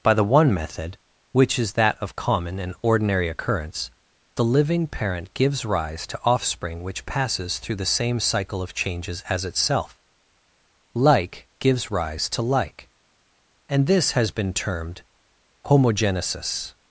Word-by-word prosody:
By 110 - +7
the 105 - +4
one 140 +5 +6
method, 80 +1 -6 0.3
which 130 0 +4
is 110 -4 -1
that 110 -2 +3
of - - -7
common 85 +2 -2
and 90 -1 -6
ordinary 105 -6 +2
occurrence, 85 -1 -4 0.4
the 120 - +2
living 150 +7 +2
parent 95 - -5
gives 135 -2 +1
rise 80 -6 -3
to - - -8
offspring 90 -8 0
which 95 +1 -8
passes 105 -10 -2
through 115 - -5
the 95 -1 -6
same 120 +5 +2
cycle 100 -3 0
of 90 - -8
changes 90 0 -4
as 95 -1 -1
itself 90 - 0 1.0
like 120 -8 +3
gives 130 -3 +2
rise 80 -1 -2
to - - -2
like; 125 0 -2 0.8
and 140 0 +2
this 190 -5 +4
has 115 -4 +2
been 100 -4 -3
termed 85 -2 -4 0.6
Homogenesis. 110 -9 +2
105 Hz, 140 wpm, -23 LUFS, 90-125 Hz, 1.0 s, By